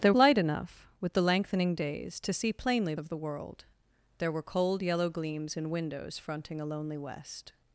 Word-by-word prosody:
There 200 0 +9
light 270 0 +10
enough, 170 0 -2
with 180 -2 -3
the 190 - +5
lengthening 180 0 +3
days, 150 +2 -4
to 195 - -1
see 225 +5 +1
plainly 225 - +1
of 160 0 -8
the 165 - -4
world. 150 -2 -8 0.5
There 165 -1 0
were 160 0 -3
cold 185 +3 0
yellow 175 -1 +2
gleams 155 -1 -5
in 155 0 -3
windows 160 -4 -4
fronting 155 0 -7
a 150 - -5
lonely 150 0 -5
west. 145 -3 -10
165 Hz, 185 wpm, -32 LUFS, 155-185 Hz, 0.5 s, light